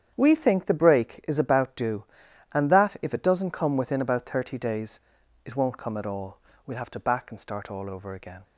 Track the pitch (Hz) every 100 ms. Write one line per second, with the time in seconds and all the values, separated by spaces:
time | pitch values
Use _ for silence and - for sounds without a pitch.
0 | _ - 277 311 - 185 - 156 170 139
1 | 117 - - 143 139 135 127 - 117 104
2 | - _ - - _ 147 147 185 202 -
3 | 143 - 185 185 190 - 156 135 127 135
4 | 127 123 - 131 127 127 120 110 110 -
5 | _ _ _ _ - 123 131 - 120 107
6 | 104 98 95 - _ _ - 123 120 113
7 | 120 123 - 104 - 104 - 101 98 95
8 | 98 95 - 92 101